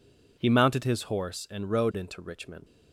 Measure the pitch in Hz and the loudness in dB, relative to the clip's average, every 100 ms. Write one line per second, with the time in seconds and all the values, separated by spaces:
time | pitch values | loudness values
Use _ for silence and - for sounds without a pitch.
0 | - _ _ _ 120 120 131 131 127 117 | -20 _ _ _ 4 6 6 4 0 -2
1 | - 104 90 - - 104 98 113 113 101 | -2 -4 -4 -8 -12 -8 -2 2 2 0
2 | 90 - 87 85 - 82 - _ _ | -8 -12 -14 -14 -14 -16 -18 _ _